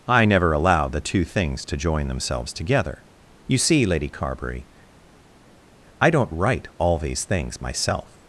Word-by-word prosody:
"I 120 -2 +6
never 95 -6 +4
allow 75 -1 +3
the 65 - -5
two - - 0
things 65 -2 -3
to - - -5
join 75 -1 -2
themselves 65 -2 -4
together. - - -2 0.4
You 130 - +2
see, 145 0 +5
Lady 80 -7 -1
Carbury, 60 -1 -8 1.3
I - - +8
don't 75 - +2
write 80 - -1
all 85 -1 +2
these 65 -4 -4
things - - -4
myself." 60 0 -3
75 Hz, 150 wpm, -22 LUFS, 65-90 Hz, 1.3 s, I